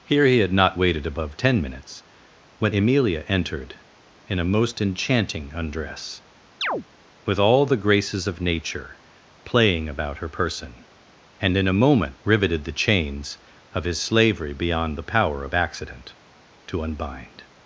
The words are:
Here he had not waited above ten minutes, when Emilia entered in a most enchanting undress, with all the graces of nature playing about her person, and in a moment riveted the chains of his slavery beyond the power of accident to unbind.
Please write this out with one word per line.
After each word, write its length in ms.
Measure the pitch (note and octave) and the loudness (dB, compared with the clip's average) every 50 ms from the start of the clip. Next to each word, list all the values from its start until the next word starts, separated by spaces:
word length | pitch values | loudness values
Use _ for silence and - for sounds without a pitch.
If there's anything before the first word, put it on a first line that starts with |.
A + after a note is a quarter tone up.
| _ | _
Here 220 | - C#3+ C#3+ C#3+ | 2 2 4 6
he 140 | C3 B2+ A#2+ | 6 6 6
had 140 | G2+ F2 F#2 | 4 4 6
not 240 | G2 F#2+ F2+ - | 6 6 4 4
waited 280 | F2 F#2 F2+ E2 D#2 C#2+ | 4 2 2 2 0 -4
above 320 | E2 C#2+ E2 D#2+ D#2 - | -4 -4 -4 -6 -6 -4
ten 240 | - - C3 C3 G#2 | 0 2 2 2 2
minutes, 420 | D2 C2 C2 C2+ - - - - _ _ _ - - _ _ _ _ _ _ | 0 -2 -6 -10 -14 -18 -20 -20 _ _ _ -20 -20 _ _ _ _ _ _
when 180 | _ A2 G#2 G#2+ | _ -2 0 2
Emilia 520 | G2+ G2+ A#2 C3+ C#3+ C3 G#2 F2 D2+ - | 2 2 4 4 2 2 2 0 -2 -2
entered 500 | - G2 F#2 D#2+ - - C#2 C2+ - - - - _ _ _ _ _ _ _ _ | 0 0 0 0 -2 -6 -8 -10 -12 -18 -20 -20 _ _ _ _ _ _ _ _
in 120 | - G#2 F2+ | -4 -2 -2
a 60 | E2+ | 0
most 360 | F2+ G2 G#2+ A#2 A2 - - | 2 2 2 2 0 -2 -2
enchanting 720 | G#2+ G2 F#2 - - - C3+ A#2 G#2+ - - E2 D2 C#2+ D2 | -2 -2 -2 -4 -2 0 0 0 0 -2 -6 -10 -10 -8 -8
undress, 680 | E2+ E2 D#2 D2 D#2+ D2 D2 D2 - - - - - _ _ _ _ _ _ _ _ - - - F4+ G3+ _ _ _ _ _ _ _ _ | -6 -6 -6 -6 -6 -8 -8 -10 -14 -14 -16 -16 -18 _ _ _ _ _ _ _ _ -6 -6 -6 -6 -8 _ _ _ _ _ _ _ _
with 140 | A2 G2 G2 | -2 0 2
all 260 | G2+ G#2+ B2 C#3 C#3+ | 4 4 6 4 4
the 120 | B2 C#3 | 2 0
graces 500 | G#2+ F2+ G#2 G#2 G2+ G2+ - - G2 F2 | 0 4 2 2 2 2 -2 -6 -4 -4
of 140 | G2 F2 E2 | -4 -4 -2
nature 580 | F2+ F2 E2+ D#2+ - - - D2 C2+ - - - _ - - - _ _ _ _ _ | -2 -2 -2 -2 -4 -6 -10 -10 -12 -12 -20 -20 _ -20 -20 -20 _ _ _ _ _
playing 440 | - - A#2+ A2+ G#2 F2 E2 D#2 | 0 2 4 4 4 2 0 -2
about 320 | D#2 D2 D#2 D#2 D2 C#2+ - | -6 -4 -6 -6 -6 -6 -8
her 100 | E2+ D#2+ | -10 -10
person, 560 | - - F2+ D#2 - - - B1+ A#1+ - - _ _ _ _ _ _ _ _ _ _ _ | -4 -4 -4 -4 -4 -8 -14 -16 -18 -20 -20 _ _ _ _ _ _ _ _ _ _ _
and 180 | - F#2+ F#2 | -2 0 2
in 100 | G2 F#2+ | 2 2
a 60 | F#2+ F#2 | 2 2
moment 420 | G2 B2 C#3+ D3 A2+ D#2+ C#2 C2 - - | 4 4 4 4 4 2 -2 -6 -6 2
riveted 400 | G2+ A2 G#2+ G2 E2+ E2+ D#2 C#2+ | 2 4 4 4 0 0 -2 -4
the 80 | D#2+ | -6
chains 680 | D2+ - - - G#2+ F#2 D#2 C#2+ C#2+ C#2+ D2 - - - - - - - _ _ | -6 -2 2 2 2 2 2 -2 -6 -8 -10 -12 -14 -16 -20 -20 -20 -20 _ _
of 120 | - F#2+ E2 | -8 -4 -4
his 160 | F2 E2 - | -4 -4 -4
slavery 540 | - - A2 A2+ A2+ A2+ G2 E2 D#2+ D2 C#2+ | -4 0 4 4 4 4 2 0 -6 -8 -6
beyond 440 | C#2+ E2+ E2+ E2+ E2 E2 D#2+ D2+ | -4 -2 -2 0 0 -2 -2 -4
the 60 | D2 D#2 | -6 -8
power 400 | - - A2+ G#2 D#2+ D2 C#2 C#2 | -2 0 0 2 2 -2 -4 -6
of 100 | C#2 - | -2 -2
accident 600 | F2 F2 E2+ - - - - - B1 - - - _ _ - _ - _ _ _ _ _ | -2 -2 -2 -4 -12 -14 -14 -14 -18 -18 -20 -20 _ _ -20 _ -20 _ _ _ _ _
to 140 | - - E2+ | -8 -6 -4
unbind. 600 | D#2 D#2+ D#2 D2+ D#2+ D2+ C#2 C2 B1+ - - - - _ _ _ _ | -4 -4 -6 -6 -8 -8 -8 -14 -16 -18 -20 -20 -20 _ _ _ _